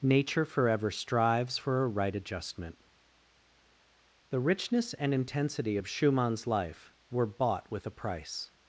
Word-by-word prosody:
Nature 140 +4 +4
forever 115 -8 +2
strives 115 +5 +2
for 130 -2 +1
a - - +2
right 100 -3 -1
adjustment. 90 -3 -7 1.6
The 130 - +1
richness 210 - +1
and 140 -2 0
intensity 135 -3 -1
of 100 -2 -2
Schumann's 120 -3 +2
life 90 -8 -3 0.2
were 120 -1 +1
bought 105 - -1
with - - -7
a - - -4
price. - - -7
125 Hz, 130 wpm, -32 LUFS, 105-140 Hz, 1.6 s, Nature